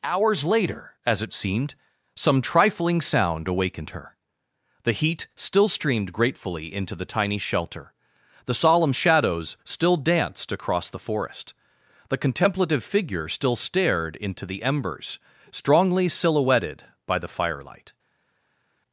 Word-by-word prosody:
Hours 205 -1 +1
later, 195 +2 -1
as 115 -4 +2
it 110 - -5
seemed, 110 +9 -2 0.4
some 140 -4 +3
trifling 170 - +3
sound 90 - 0
awakened 90 -4 -2
her. - - -14 0.7
The 120 - +1
heat 155 +9 -1
still 200 +2 +3
streamed 115 - -1
gratefully 90 -7 -2
into 100 -2 -5
the 95 - -7
tiny 105 0 -1
shelter; 85 -3 -4 0.5
the 125 - 0
solemn 165 0 +5
shadows 130 - +2
still 175 +2 +2
danced 165 +2 0
across - - -3
the - - -13
forest; - - -5 0.5
the - - -1
contemplative 165 - +1
figure 115 - -2
still 125 +3 0
stared 100 - 0
into 100 -1 -7
the 95 +3 -7
embers, 135 +1 -3 0.3
strongly 180 +5 +3
silhouetted 150 -6 +2 0.2
by - - 0
the - - -10
firelight. 80 -5 -6
135 Hz, 125 wpm, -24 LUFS, -, 0.7 s, solemn